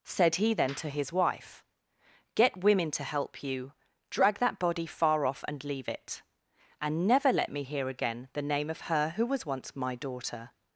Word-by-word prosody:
Said 170 -3 +3
he 220 +5 +3
then 135 -8 +2
to 155 - -5
his 145 +1 -3
wife: 185 0 0 0.7
'Get 220 -5 +4
women 195 -5 +5
to 145 - -2
help 145 +1 -4
you; 135 0 -4 0.4
drag 205 +2 +4
that 245 - +2
body 170 -2 0
far 155 -3 +2
off 135 +2 -4
and 150 -2 -6
leave 140 -3 -5
it, - - -6 0.6
and 155 +5 0
never 270 +3 +6
let - - +1
me 145 - -3
hear 140 -1 -3
again 125 -1 -3
the 145 - -2
name 145 +1 -1
of 160 - -9
her 155 -2 +2
who 225 +7 0
was 270 -5 -2
once 135 -3 -5
my 130 -2 -2
daughter!' 125 -2 -6
150 Hz, 190 wpm, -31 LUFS, 135-180 Hz, 0.7 s, never